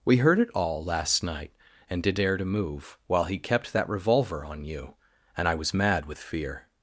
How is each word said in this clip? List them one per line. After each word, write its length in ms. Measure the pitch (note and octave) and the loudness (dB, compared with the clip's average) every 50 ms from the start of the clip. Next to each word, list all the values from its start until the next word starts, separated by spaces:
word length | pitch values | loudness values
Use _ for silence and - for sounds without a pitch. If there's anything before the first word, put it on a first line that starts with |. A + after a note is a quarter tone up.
| _ | _
We 120 | - B2+ | 4 4
heard 220 | B2 B2+ D#3 F3 G#3 | 6 6 4 4 4
it 100 | A#3+ A#3 - | 2 0 0
all 280 | G2 F2 E2 D#2+ D#2 D#2+ | -2 0 0 -2 -4 -2
last 400 | F2 E2+ D#2+ D#2 - - - - | -2 -2 0 0 0 0 0 0
night, 280 | F2 D#2+ D2 D#2 - _ _ _ - _ _ _ _ | -4 -4 -6 -10 -12 _ _ _ -20 _ _ _ _
and 120 | F#2 F2+ | -4 0
did 160 | E2+ G2+ F#2+ | 0 0 2
dare 240 | G#2 G2 F#2+ F#2+ | 2 2 2 2
to 80 | F#2 F#2+ | 0 -2
move 520 | F#2 G2 G#2+ F#2+ D#2 D2 C#2+ - - - _ _ | -2 -2 -2 -2 -2 -6 -8 -12 -16 -20 _ _
while 180 | - F#2 F2 E2+ | 0 0 0 2
he 120 | E2+ G2 | 0 -2
kept 360 | F#2+ - - A#2+ A#2+ - - - | -6 0 0 0 0 0 0 -2
that 160 | G#2+ - - | -2 0 0
revolver 560 | G#2+ G2 F#2 A2+ A#2 C#3 B2+ G2 E2+ D2+ D2 | -4 -2 2 4 4 4 2 0 -4 -8 -8
on 200 | D2 D#2 D2+ D2 | -8 -10 -8 -8
you, 300 | D2+ D#2 D2 D2 - - _ _ _ _ _ _ _ _ | -8 -8 -8 -10 -12 -16 _ _ _ _ _ _ _ _
and 100 | - E2+ | 0 0
I 80 | E2+ E2 | 0 0
was 180 | D#2 D#2 - - | 0 -2 -2 0
mad 320 | F#2+ G2+ G#2 F#2+ E2 D2 | 2 4 4 2 2 0
with 120 | D2 D2+ - | -4 -12 -12
fear." 500 | - - - D#2+ D2 C#2 C2+ - - _ _ _ | -10 -6 -4 -4 -4 -4 -8 -10 -16 _ _ _